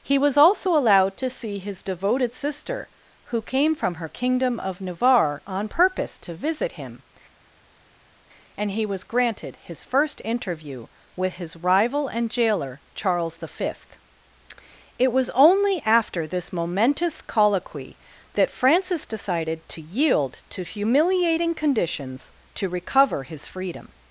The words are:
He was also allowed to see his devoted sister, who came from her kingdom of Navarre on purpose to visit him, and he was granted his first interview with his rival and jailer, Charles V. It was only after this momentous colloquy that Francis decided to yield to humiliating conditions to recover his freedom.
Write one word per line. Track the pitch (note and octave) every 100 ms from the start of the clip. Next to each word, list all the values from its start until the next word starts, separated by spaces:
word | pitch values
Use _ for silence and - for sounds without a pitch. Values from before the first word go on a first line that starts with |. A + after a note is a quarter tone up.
He | - C#4
was | C#4+
also | C#4 D#4+ G#4 F#4+
allowed | D#4+ A#3+ G3 F#3+ -
to | B3+
see | - A3 G3+
his | F#3+ F#3+
devoted | - F3 G3 C4 A#3+
sister, | - C#4+ C#4+ - A#2 - _ _ _
who | - A#3
came | - C4 D#4
from | D#4 G3+
her | D#3+ E3
kingdom | - B3 B3+ B3+ A#3+
of | F#3+ F3+
Navarre | F#3+ E3+ B3 B3 D3+ D3
on | - F#3+ G#3+
purpose | - F#4 F#4 - -
to | -
visit | E3 C#4 D#4 E3+
him, | - C3 A#2+ _ _ - _ _ _ _ _ _ _ _ _ _ - _ -
and | G#3
he | G3+ G#3+
was | F#3+
granted | - A#3 B3 - C#3+ -
his | - -
first | - C4 D4+ -
interview | A3 A#3+ G3+ D#3+ D#3 C3 A2+ _ _ -
with | F#3
his | - E3 E3
rival | F3 F#3 A#3 C#4+ C#4+
and | A#3 A#3
jailer, | - A3+ G3 C3+ B2+ _
Charles | - G3 F3 E3 -
V. | D#3+ - F3 - - - _ _ _ _ _ - - - - -
It | B3+
was | B3+ A#3+
only | - D4+ G4 G4+ F#4+ A3
after | A3+ - F3+ D#3
this | F3+ -
momentous | F3 E3+ F3+ A#3+ C#4+ E4+ -
colloquy | - A#3 G#3+ G3 - D3 C3+ - - - -
that | - G3+
Francis | - B3+ E4+ - E4+ -
decided | A3 - E3+ D#3+ D#3+ -
to | -
yield | D#3 G3+ D#4 F3 C3+ - _
to | -
humiliating | F3 G#3 G#3+ C4 E4+ F#4 F4 D#4+ E4+ E4
conditions | D4+ A#3+ E3+ - C3 C3 - - _
to | - F#3+
recover | F3+ - C4 C4+ D#3+
his | B2+ D#3 -
freedom. | F#3 F#3 C3+ - - _